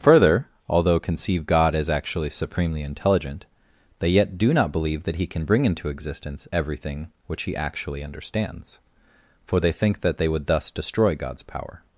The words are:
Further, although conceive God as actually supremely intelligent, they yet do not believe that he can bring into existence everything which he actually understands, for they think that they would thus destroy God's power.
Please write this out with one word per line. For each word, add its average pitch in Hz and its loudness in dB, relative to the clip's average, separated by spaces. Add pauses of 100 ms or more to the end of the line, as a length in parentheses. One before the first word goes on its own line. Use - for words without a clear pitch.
Further, 123 6 (200)
although 85 2
conceive 85 -2
God 80 4
as 78 0
actually 76 -2
supremely 80 -2
intelligent, 73 -2 (540)
they 85 0
yet 92 2
do 110 2
not 123 2
believe 78 -2
that 82 -4
he 87 -2
can 80 -4
bring 110 4
into 87 0
existence 73 -8
everything 76 -4 (180)
which - -6
he - -6
actually 71 -6
understands, - -8 (640)
for - 0
they 85 2
think 104 0
that 87 0
they 80 0
would 78 -2
thus 78 0
destroy 92 0
God's 64 -10
power. - -12 (160)